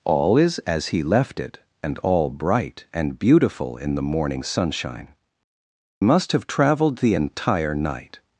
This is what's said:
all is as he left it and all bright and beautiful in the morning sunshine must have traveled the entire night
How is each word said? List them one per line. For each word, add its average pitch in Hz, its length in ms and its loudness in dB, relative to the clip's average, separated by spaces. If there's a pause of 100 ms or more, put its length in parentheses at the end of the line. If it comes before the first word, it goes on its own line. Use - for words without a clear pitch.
all 80 340 2
is 170 220 2
as 80 280 -4
he 85 160 -2
left 104 360 0
it - 200 -12 (240)
and 73 160 -4
all 87 300 2
bright 76 640 -2
and 73 260 -2
beautiful 104 580 2
in 71 180 -4
the 71 60 -2
morning 71 420 -2
sunshine 65 680 -4 (920)
must 143 300 2
have 151 140 -2
traveled 147 520 2
the 113 160 4
entire 78 640 -2
night 73 460 -6 (180)